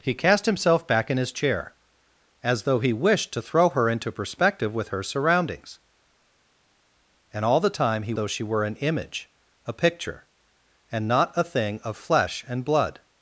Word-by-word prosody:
He 130 - -1
cast 200 +8 +4
himself 170 -6 +3
back 115 0 +2
in 135 - 0
his 125 -1 -1
chair, 130 - -2 0.7
as 120 -3 0
though 130 -2 +2
he 125 0 +1
wished 195 - +2
to 120 - -3
throw 170 +9 +4
her 125 -8 +1
into 115 0 -2
perspective 110 - 0
with 110 -2 -4
her 95 0 -4
surroundings, 165 - 0 1.5
and 105 +1 -4
all 115 - +4
the 205 - +3
time 110 - -1
he 115 +2 -5
though 110 -1 -3
she 110 - -4
were 110 -1 -1
an 105 +1 -4
image, 150 +1 -4 0.4
a - - -6
picture, 170 0 -2 0.6
and 110 -1 -3
not 125 +9 +3
a 175 - +4
thing 110 -11 -3
of 110 -2 -7
flesh - - +1
and 125 +1 -5
blood. 150 0 +1
125 Hz, 175 wpm, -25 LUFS, 110-165 Hz, 1.5 s, cast